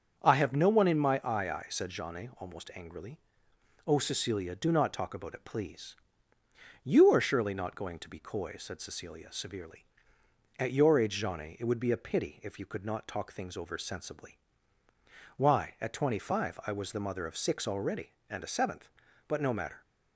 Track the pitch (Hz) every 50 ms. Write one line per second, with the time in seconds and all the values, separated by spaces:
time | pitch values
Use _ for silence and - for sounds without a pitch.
0 | _ _ _ _ - 160 139 139 151 123 131 143 165 196 220 220 196 180 165 151
1 | 147 139 135 143 - 127 113 104 95 87 76 80 - - - - 101 90 90 95
2 | 87 82 85 87 107 127 120 - 95 90 85 82 - - - 92 87 82 85 82
3 | 85 113 156 - _ _ _ _ _ _ _ _ _ _ _ _ _ - 147 139
4 | - - 139 - - 123 110 101 92 87 87 92 - 156 170 156 135 107 - -
5 | 95 - - 95 98 82 - - _ - - 117 98 76 - - - - - _
6 | _ _ _ _ _ _ _ _ _ _ _ - - - - - _ 127 160 285
7 | 370 403 - 131 - - 143 123 107 101 98 95 90 90 - - 104 90 87 78
8 | - - - 78 - - - 107 90 80 90 92 - - 95 - - - - -
9 | 90 85 78 82 82 - - - - 95 101 92 85 80 - - _ _ _ _
10 | _ _ _ _ _ _ _ _ _ _ _ - 131 123 127 135 147 160 156 131
11 | 113 107 95 98 107 98 90 80 76 78 80 - 120 117 120 117 123 120 117 113
12 | - - - 185 101 73 - - - 104 - - 98 _ - 107 95 110 110 110
13 | - - - 107 98 - - - 95 90 87 92 85 82 82 82 - - 101 90
14 | - - - 78 - - - _ _ _ _ _ _ _ _ _ _ _ _ _
15 | _ _ - - - - - - 131 147 139 110 80 - - _ 117 113 - -
16 | 151 135 117 95 - - 185 220 175 87 87 - - - 104 101 98 - - 104
17 | 101 98 92 92 85 82 - - - - - - - 113 98 101 104 - 214 -
18 | - - _ _ _ _ 107 92 - - - - 262 202 - - - _ _ _
19 | _ _ _ _ _ _ 151 147 147 135 117 101 82 73 - - _ _ _ _
20 | _ _ _